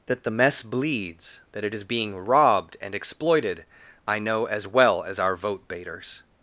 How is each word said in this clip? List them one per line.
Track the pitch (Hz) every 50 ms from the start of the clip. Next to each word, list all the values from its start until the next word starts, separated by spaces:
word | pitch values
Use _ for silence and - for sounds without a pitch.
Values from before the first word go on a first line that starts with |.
| _
That | - 127 - -
the | 123
mess | 110 113 127 143 - -
bleeds, | - 110 113 123 139 160 143 113 98 87 82 85 - - - - _ _
that | - 107 104
it | 104 110
is | 107 101
being | 95 120 117 110 104 98
robbed | 92 92 107 127 147 151 127 107 95 82 80 - -
and | - 101 95
exploited, | 98 - - - _ 156 170 165 156 120 101 87 - - _ _ - - - - _ _
I | - 104 107
know | 107 110 110 110 117
as | - 107 107 98
well | 98 98 127 127 117 95 87
as | 85 87 98 101
our | 92 95 92
vote | 87 98 104 101 92 _ _
baiters. | 90 85 90 90 82 87 - - - - _ _ _ _